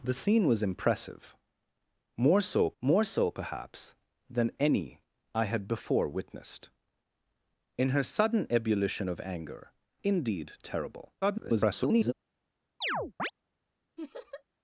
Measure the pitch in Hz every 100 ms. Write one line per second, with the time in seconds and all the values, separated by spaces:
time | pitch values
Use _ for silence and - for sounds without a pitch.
0 | 123 123 - 226 170 113 101 90 - 107
1 | - 50 - - _ _ _ _ _ _
2 | _ - 131 196 196 110 82 - 127 180
3 | 214 - 92 - 87 64 62 - - -
4 | _ _ _ 117 117 - 147 120 71 -
5 | _ _ _ 113 107 110 101 117 - 127
6 | 78 85 - - - - - _ _ _
7 | _ _ _ _ _ _ _ - 131 139
8 | 131 - 214 220 - 120 110 104 98 -
9 | 92 87 95 87 76 58 - _ _ _
10 | 202 196 120 92 80 - - 82 - -
11 | - _ 196 202 - 107 107 - 131 226
12 | 120 - _ _ _ _ _ _ - -
13 | 349 - - _ _ _ _ _ _ -
14 | 311 539 - 587 _ _